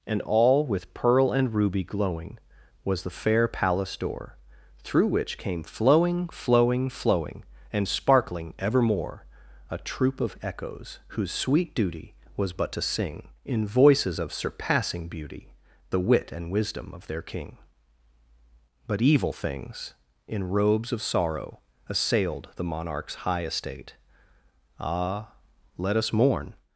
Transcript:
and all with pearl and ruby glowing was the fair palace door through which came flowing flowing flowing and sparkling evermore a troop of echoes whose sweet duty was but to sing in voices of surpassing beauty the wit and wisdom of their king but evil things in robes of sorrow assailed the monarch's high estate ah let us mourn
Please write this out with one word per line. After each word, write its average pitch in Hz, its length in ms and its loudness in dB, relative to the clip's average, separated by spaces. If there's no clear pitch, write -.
and 107 160 -2
all 123 440 4
with 110 280 -2
pearl 127 380 4
and 127 220 2
ruby 101 300 2
glowing 87 560 -4
was 95 200 0
the 92 60 -6
fair 113 380 2
palace 95 500 0
door - 400 -6
through 185 280 0
which 104 300 -2
came 87 260 -4
flowing 170 680 2
flowing 123 600 2
flowing - 560 0
and 101 160 0
sparkling 90 720 2
evermore 107 680 2
a 85 80 -4
troop - 440 -2
of 117 200 -4
echoes - 580 -10
whose 101 220 -2
sweet 160 440 0
duty 85 400 -2
was 98 180 -2
but 85 200 -4
to - 80 -4
sing - 480 -6
in 110 220 0
voices 117 540 6
of 80 140 -4
surpassing 85 760 -4
beauty 78 440 -10
the 92 100 2
wit 104 300 2
and 85 220 -6
wisdom 98 400 -4
of 90 140 -14
their 82 160 -6
king 95 360 -10
but 104 160 0
evil 117 300 4
things - 640 -8
in 95 220 -4
robes 107 420 2
of 110 100 -6
sorrow 80 580 -2
assailed 92 680 -2
the 90 80 -4
monarch's 80 500 -4
high 87 300 -2
estate 67 500 -8
ah 90 520 -4
let 98 180 0
us - 160 0
mourn 107 440 2